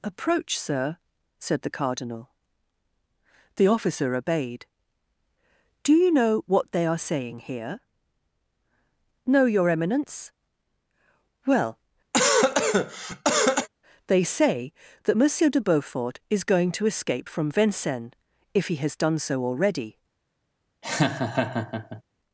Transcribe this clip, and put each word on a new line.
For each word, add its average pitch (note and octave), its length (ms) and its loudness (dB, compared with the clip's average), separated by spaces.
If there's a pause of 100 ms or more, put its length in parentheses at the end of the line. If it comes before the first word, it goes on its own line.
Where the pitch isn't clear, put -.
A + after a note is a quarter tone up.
"Approach, - 540 -4
sir," C#3+ 400 -4 (400)
said C#3+ 240 -2
the - 80 -6
cardinal. B2 640 -6 (1300)
The G3 100 6
officer D#3+ 480 0
obeyed. B2+ 500 -4 (1160)
"Do D4 100 4
you F4 180 6
know A#3 340 4
what - 260 0
they E3+ 160 0
are E3 100 0
saying B2 420 -6
here?" B2+ 420 -10 (1400)
"No, C4 200 4
your G3+ 240 2
eminence." E3+ 640 -2 (1120)
"Well, E3+ 340 0 (2250)
they F#3 160 4
say D#3 500 0 (300)
that G#3+ 140 2
Monsieur C#4+ 340 4
de C4 120 2
Beaufort C#3 600 -2 (100)
is G3+ 140 0
going F3+ 280 2
to G#3 140 -2
escape C#3+ 420 -4
from D3+ 240 -4
Vincennes, C#3+ 640 -2 (400)
if F#3 160 0
he E3+ 80 -2
has C#3+ 180 -4
done D#3+ 240 0
so C3 260 -4
already." B2+ 540 -2 (2250)